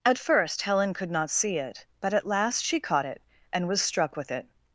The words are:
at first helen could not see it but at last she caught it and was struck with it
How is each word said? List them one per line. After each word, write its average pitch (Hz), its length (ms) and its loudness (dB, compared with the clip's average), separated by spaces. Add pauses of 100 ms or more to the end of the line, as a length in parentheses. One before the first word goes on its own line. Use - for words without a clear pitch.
at - 140 4
first 202 460 2
helen 196 320 2
could 175 160 -6
not 160 180 0
see 202 300 0
it 131 260 -8 (140)
but 196 140 0
at 208 120 2
last 208 400 0
she 330 140 0
caught 143 260 0
it 139 180 -10 (300)
and 180 160 0
was 196 140 0
struck 160 340 0
with 147 160 -8
it 127 160 -4 (300)